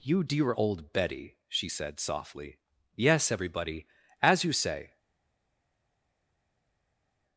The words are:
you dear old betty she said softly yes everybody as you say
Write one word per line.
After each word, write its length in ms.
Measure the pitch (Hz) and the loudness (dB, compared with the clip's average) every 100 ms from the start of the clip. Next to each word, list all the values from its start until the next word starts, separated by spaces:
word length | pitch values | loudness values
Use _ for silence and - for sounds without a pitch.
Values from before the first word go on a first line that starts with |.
you 200 | 127 190 | 2 0
dear 320 | 151 147 135 | 2 2 2
old 400 | 110 107 92 78 | 2 2 0 -2
betty 420 | 98 87 65 73 _ _ | 0 0 -2 -12 _ _
she 220 | - 90 | -4 -4
said 320 | - 76 73 | -6 -8 -6
softly 600 | - 73 71 76 73 - _ _ _ | -4 -4 -6 -12 -14 -16 _ _ _
yes 380 | - 127 160 - | 0 4 4 2
everybody 560 | 104 90 85 82 80 - _ _ _ | -2 -4 -4 -6 -8 -12 _ _ _
as 220 | 143 185 | 4 4
you 80 | 175 | 0
say 400 | 135 101 71 71 _ _ _ _ _ _ _ _ _ _ _ _ _ _ _ _ _ _ _ _ _ _ _ _ | -2 -2 -4 -10 _ _ _ _ _ _ _ _ _ _ _ _ _ _ _ _ _ _ _ _ _ _ _ _